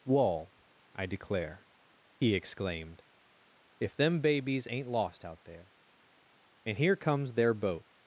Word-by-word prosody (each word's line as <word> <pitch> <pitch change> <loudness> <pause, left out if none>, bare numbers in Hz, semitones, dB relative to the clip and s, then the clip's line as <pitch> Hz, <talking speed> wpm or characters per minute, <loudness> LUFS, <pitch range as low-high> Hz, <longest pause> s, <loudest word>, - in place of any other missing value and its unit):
"Wall, 135 0 +2 0.4
I - - -3
declare!" - - -5 0.5
he 110 - +3
exclaimed, 85 -3 -4 0.8
"if - - -3
them 155 +2 +4
babies 135 -4 +2
ain't 130 +3 -3
lost 105 -7 -2
out 80 0 -14
there. 85 +3 -19 0.9
And 110 +1 -3
here 180 +7 +5
comes 140 -6 0
their 115 -1 +5
boat. 95 -6 -3
115 Hz, 125 wpm, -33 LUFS, 95-140 Hz, 0.9 s, here